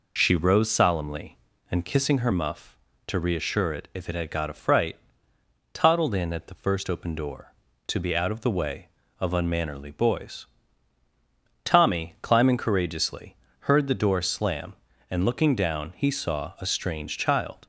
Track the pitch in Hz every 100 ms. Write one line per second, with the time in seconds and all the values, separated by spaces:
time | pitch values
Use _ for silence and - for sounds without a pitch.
0 | _ - - 87 87 101 110 - 92 82
1 | 76 73 - _ _ _ _ 90 - 139
2 | 135 139 120 92 76 82 - _ _ _
3 | - 92 85 82 - - 90 76 - 92
4 | - 85 80 - 76 - - 139 82 -
5 | _ _ _ _ _ _ _ - 165 170
6 | 151 98 87 82 - 85 98 98 - 87
7 | 87 78 73 - - _ _ _ - 98
8 | 87 82 92 110 123 92 73 69 - _
9 | _ _ 92 87 85 85 80 69 71 -
10 | 117 95 113 - - _ _ _ _ _
11 | _ _ _ _ _ _ - 175 156 87
12 | 82 - - 117 127 123 - 98 87 80
13 | - - 95 _ _ _ - 147 139 107
14 | 104 92 87 - 104 76 82 - _ _
15 | _ 90 98 127 156 110 87 78 76 -
16 | 139 - - 76 76 - 92 - 92 78
17 | 76 - - 139 82 -